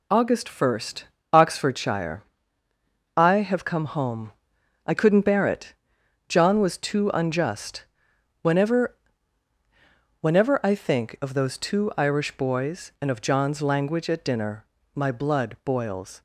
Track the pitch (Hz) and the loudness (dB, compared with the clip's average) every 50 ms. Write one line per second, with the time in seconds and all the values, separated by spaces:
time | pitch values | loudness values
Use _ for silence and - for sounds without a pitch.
0 | _ _ 190 226 247 233 240 226 - - - - 151 127 117 110 - - - - | _ _ 2 2 4 2 0 -2 -2 -12 -4 -2 0 0 0 -2 -6 -12 -14 -16
1 | - _ _ _ _ _ - 160 160 156 - - - 139 123 - - 139 107 101 | -20 _ _ _ _ _ 6 6 6 6 2 -2 -2 -2 -2 -2 -4 -4 -4 -2
2 | 87 80 80 104 _ _ _ _ _ _ _ _ _ _ _ _ _ _ _ _ | -4 -6 -8 -10 _ _ _ _ _ _ _ _ _ _ _ _ _ _ _ _
3 | _ _ _ 170 165 175 190 208 208 185 196 170 - - 180 160 156 131 - 151 | _ _ _ 4 4 6 4 2 0 -2 -4 -4 -4 -4 -4 -4 -4 -4 -4 -4
4 | 135 123 117 113 110 110 - _ _ _ _ _ _ _ _ _ _ - 165 - | -4 -2 -4 -6 -10 -12 -16 _ _ _ _ _ _ _ _ _ _ -4 -2 2
5 | - 214 202 202 196 202 202 202 180 120 85 - - - _ _ _ _ _ _ | 4 4 4 6 4 4 2 2 2 0 0 -2 -6 -20 _ _ _ _ _ _
6 | _ _ _ _ _ _ - 185 165 185 202 214 202 175 - - - - - 208 | _ _ _ _ _ _ 2 4 4 4 4 4 2 0 0 -4 -8 -4 -2 0
7 | 202 - - 160 165 165 156 170 160 120 104 - - - - - - _ _ _ | 0 0 0 -2 -2 0 0 0 -2 -2 -4 -6 -10 -14 -16 -18 -20 _ _ _
8 | _ _ _ _ _ _ _ _ - 165 165 180 202 214 240 247 247 - _ _ | _ _ _ _ _ _ _ _ 0 2 2 2 2 2 2 0 0 -2 _ _
9 | _ _ _ _ _ _ _ _ _ _ _ _ _ _ _ _ _ _ _ _ | _ _ _ _ _ _ _ _ _ _ _ _ _ _ _ _ _ _ _ _
10 | _ _ _ _ - 160 160 185 220 269 285 - - 196 202 202 - - 147 123 | _ _ _ _ -2 4 4 4 4 4 2 2 2 0 0 0 0 -2 0 0
11 | 113 - - _ 139 131 131 139 135 131 - - - - - 202 208 208 - - | -2 -6 -8 _ -10 -4 -2 -2 -2 -2 -4 -8 -6 -4 -2 -2 -2 -2 -2 -2
12 | 147 143 143 147 147 - - - 135 131 127 127 131 147 175 - - - _ _ | -2 0 0 -2 -4 -6 -6 -4 -4 -2 -2 -2 -4 -6 -8 -10 -16 -20 _ _
13 | 143 139 127 - - - 139 135 139 139 151 143 151 143 139 143 143 143 165 165 | -4 -4 -4 -4 -2 0 0 0 0 -2 -2 -2 -2 -2 0 0 -2 -2 -4 -6
14 | - - 160 160 _ - 127 113 107 107 104 107 _ _ _ _ _ _ _ 143 | -4 -4 -6 -4 _ -4 -2 -2 -4 -6 -8 -10 _ _ _ _ _ _ _ -4
15 | 139 139 127 117 143 147 151 139 123 104 110 _ _ 143 131 123 117 110 95 92 | -4 -4 -4 -4 -2 -2 -2 -2 -2 -4 -10 _ _ -4 -2 -2 -2 -4 -6 -8
16 | 92 - - - | -10 -12 -16 -20